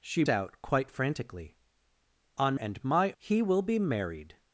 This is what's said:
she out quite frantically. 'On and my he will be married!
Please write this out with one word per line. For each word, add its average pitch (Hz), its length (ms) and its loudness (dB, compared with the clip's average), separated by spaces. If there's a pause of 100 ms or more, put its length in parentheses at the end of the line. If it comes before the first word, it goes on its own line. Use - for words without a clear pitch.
she - 260 0
out 98 320 0
quite 135 300 0
frantically. 123 640 -6 (800)
'On 135 220 2
and 107 300 -4
my 165 340 2
he 214 240 0
will 196 200 2
be 220 160 0
married! 95 580 -2 (180)